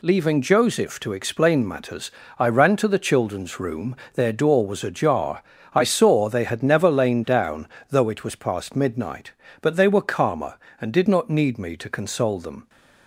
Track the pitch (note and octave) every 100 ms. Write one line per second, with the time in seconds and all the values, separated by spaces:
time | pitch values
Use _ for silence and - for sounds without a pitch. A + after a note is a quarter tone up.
0 | E3+ F#3+ D#3+ D3+ - G3+ A#3+ - G2 -
1 | A#2 G2 - - D#3+ D3+ G#2 D#2 - E2+
2 | - - - - A#2+ A#2 D#3+ G3+ A3 F#3+
3 | - C#3 A2 G2 F2+ - F2+ D#2 A2+ B2+
4 | - - A#2+ A2 D3+ C#3 G2 G2+ A2 F2
5 | D3+ A#2+ D2 - _ - - - A#3+ -
6 | A3 B2 G#2+ A#2+ A#2 A#2 C3 D#3 F3+ C#3
7 | B2+ A#2+ A2+ B2+ E2 D#2 - - - C#3
8 | A2 G#2+ A2+ - A2+ F2+ - C3+ C#3 A2+
9 | F#2 C2+ - _ - - D#3+ E3 G3 G3
10 | - - B2 E2 C#2+ - - _ A2 D3
11 | F#3 F#3 - D3+ D3 A2+ F2 E2+ G#2+ -
12 | G2 - A2+ G2 E2 C#2+ - _ _ _